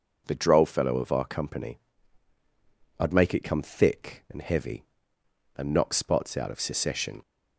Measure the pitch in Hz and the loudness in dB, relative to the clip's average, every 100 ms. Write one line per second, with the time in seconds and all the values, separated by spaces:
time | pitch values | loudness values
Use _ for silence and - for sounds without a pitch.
0 | _ _ - 71 82 78 78 - 65 62 | _ _ -8 -2 6 6 6 2 -2 -2
1 | 62 67 67 - 73 67 57 60 _ _ | -2 -2 -2 -6 -6 -6 -10 -12 _ _
2 | _ _ _ _ _ _ _ _ _ - | _ _ _ _ _ _ _ _ _ -4
3 | 80 90 90 - - 76 - - 90 - | 2 4 4 2 -2 -4 -4 4 4 4
4 | - - _ - - 82 60 55 _ _ | -14 -18 _ -16 -2 -2 -2 -12 _ _
5 | _ _ _ _ _ - 71 78 - - | _ _ _ _ _ -8 0 2 2 -4
6 | - 80 - - 52 - - - 76 67 | -2 -2 -2 -8 -8 -8 -6 -4 -4 -4
7 | 52 52 _ _ _ | -8 -10 _ _ _